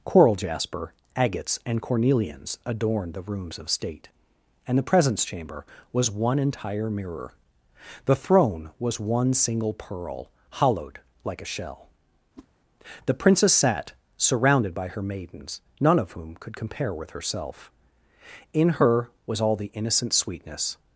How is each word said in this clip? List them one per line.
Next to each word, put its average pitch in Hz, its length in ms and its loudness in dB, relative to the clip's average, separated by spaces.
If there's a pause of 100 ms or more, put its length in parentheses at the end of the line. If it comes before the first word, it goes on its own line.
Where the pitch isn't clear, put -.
Coral 135 320 8
jasper, 82 600 -6 (200)
agates, 123 480 -2
and 117 180 -4
cornelians 120 840 -2
adorned 110 480 -4
the 95 80 -10
rooms 92 380 -8
of 82 100 -12
state, - 400 -6 (560)
and 127 100 0
the 131 80 4
presence 139 400 2
chamber 76 400 -10 (300)
was 123 160 0
one 113 300 0
entire 110 500 -4
mirror. 87 460 -8 (720)
The 135 100 6
throne 107 640 4
was 120 200 -2
one 120 360 0
single 113 380 0
pearl, 80 580 -10 (200)
hollowed 92 500 0 (240)
like 92 180 -6
a - 80 -12
shell; 76 380 -10 (1200)
the 131 80 2
princess 190 400 6
sat, 107 380 0 (260)
surrounded 120 560 4
by 92 140 -4
her 101 120 -8
maidens, 98 600 -8 (180)
none 156 180 6
of 98 140 -4
whom 82 240 -12
could - 220 -14
compare 110 360 -4
with 78 180 -8
herself. - 600 -10 (800)
In 165 180 4
her 120 420 4 (140)
was 110 140 -4
all 110 140 2
the 104 200 -6
innocent 110 380 -2
sweetness - 640 -4 (180)